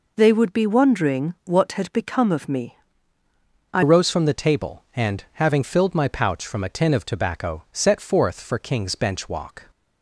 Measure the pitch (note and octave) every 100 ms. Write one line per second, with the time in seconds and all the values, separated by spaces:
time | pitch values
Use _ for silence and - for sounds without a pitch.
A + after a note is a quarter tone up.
0 | _ - A3 A3 A#3 A#3 G#3+ A3+ C4+ A3
1 | D3+ C3 D3+ - - F3 - - F#3 A#3
2 | - - A3+ D#3 - C3 A#2+ _ _ _
3 | _ _ _ _ _ _ _ - D3+ E3+
4 | F3 F3+ D3+ - D#3 D3 - - _ -
5 | A2 G2 - - D#3 C#3+ B2+ F3 F#3 E3
6 | C#3 - G#2+ - - G#2 F#2+ - E3 C3
7 | - F2 F#2+ - F2 D#2+ _ - G3+ G3+
8 | - F#3 G#2 - - A#2+ - B2+ F#2 -
9 | G#2 F#2 - E2 - - - _ _ _